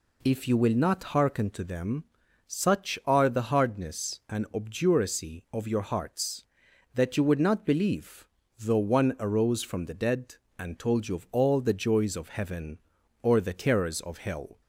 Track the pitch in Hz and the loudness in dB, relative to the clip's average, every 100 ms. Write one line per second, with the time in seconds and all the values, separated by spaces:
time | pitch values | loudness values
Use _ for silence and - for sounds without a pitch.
0 | _ _ 131 131 - 120 117 113 170 185 | _ _ -2 0 0 2 4 4 2 0
1 | - 147 139 - 101 - 87 85 92 139 | 0 0 0 0 -4 -4 -8 -6 -4 -6
2 | - _ _ _ _ - 277 294 - - | -8 _ _ _ _ -2 2 2 -2 -6
3 | - 139 135 123 117 143 131 101 85 - | 2 4 4 2 0 2 2 -2 -8 -8
4 | - - - 107 107 110 110 110 180 160 | -10 -10 -6 -6 -4 -6 -8 -2 2 4
5 | 95 - 80 82 _ 113 110 107 98 107 | 2 -4 -8 -14 _ -8 -2 -4 -2 -4
6 | - - - - _ _ _ _ _ - | -6 -8 -8 -8 _ _ _ _ _ -2
7 | 127 - 143 143 175 214 - 147 208 87 | 0 2 2 4 2 2 0 0 0 -2
8 | - - - _ _ _ 110 113 104 127 | -8 -20 -20 _ _ _ 0 2 4 4
9 | 131 127 107 104 113 113 - 92 82 85 | 2 0 -2 2 2 0 -4 -6 -8 -4
10 | 110 127 123 - _ - 90 82 117 117 | -2 -2 -6 -20 _ -12 -12 -6 0 0
11 | 104 87 - 120 135 139 123 98 117 110 | 0 -6 -4 0 2 2 0 0 2 2
12 | 107 90 80 - 92 87 78 78 _ _ | 2 -4 -8 -8 -6 -6 -8 -12 _ _
13 | _ _ 120 117 92 87 139 113 85 82 | _ _ 4 4 2 -2 2 2 2 -4
14 | 87 82 - 80 69 - | -10 -10 -8 -8 -10 -18